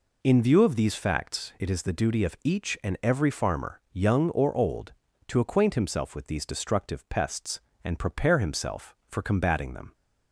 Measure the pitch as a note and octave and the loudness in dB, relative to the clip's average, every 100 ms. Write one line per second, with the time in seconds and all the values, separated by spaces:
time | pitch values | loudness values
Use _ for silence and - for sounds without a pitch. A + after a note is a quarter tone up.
0 | _ _ C3+ B2+ A#2 E3 A3+ A2+ G#2+ - | _ _ 4 6 8 6 6 4 0 2
1 | G#2 D2+ - - - _ F#2 F#2 - E2+ | 0 -2 -4 -12 -12 _ -4 -2 -2 0
2 | A2+ A2+ F2 - C#3 G3 - - G#2 F#2 | 0 2 -2 -2 -2 -2 -4 -6 -6 -2
3 | A2+ C3 D3 - G#2 D2+ - - _ F#2 | -2 2 0 0 -2 0 -6 -12 _ 0
4 | G2+ B2+ E3 - C#3+ - G2 A#1 - - | 2 4 2 0 0 0 -2 -2 -12 -20
5 | _ _ - B2 A#2 G3 G#3 C3+ F#2+ - | _ _ -2 -2 2 2 2 0 -2 -2
6 | C2+ D2 - D#2 - - - G#2 - - | -6 -8 -8 -8 -6 -8 -2 -2 -2 -12
7 | _ - D2+ - - - _ _ - E2+ | _ -4 -4 -6 -10 -12 _ _ -6 -4
8 | F2 - D3 E3+ F2+ - B1 G1+ - _ | -4 -2 2 2 0 -2 -6 -8 -14 _
9 | _ - - G2 F2 D#2 C2 A#1+ - _ | _ -8 -2 0 2 0 -4 -12 -16 _
10 | _ _ _ | _ _ _